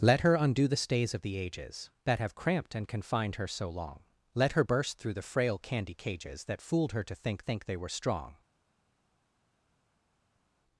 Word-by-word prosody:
Let 120 +5 +9
her 170 -1 +8
undo 140 -4 +5
the 145 +1 +1
stays 120 -4 +2
of - - -3
the 100 -2 -4
ages, 90 -3 -7
That 125 - +4
have 110 -2 -3
cramped 165 -1 0
and 110 -3 -4
confined 110 -2 -1
her 95 - -3
so 95 0 -4
long! 85 -5 -8 0.3
Let 130 +3 +4
her 155 -2 +6
burst 130 0 +2
through 110 -3 -4
the 100 - -6
frail 125 -6 +1
candy 100 -9 -4
cages 90 -6 -7
That - - -5
fooled 165 -5 +1
her 110 -2 -1
to - - -9
think 110 -5 -4
think 115 -6 -4
they 95 - -4
were 90 0 -7
strong! - - -2
115 Hz, 185 wpm, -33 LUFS, 95-135 Hz, 0.3 s, Let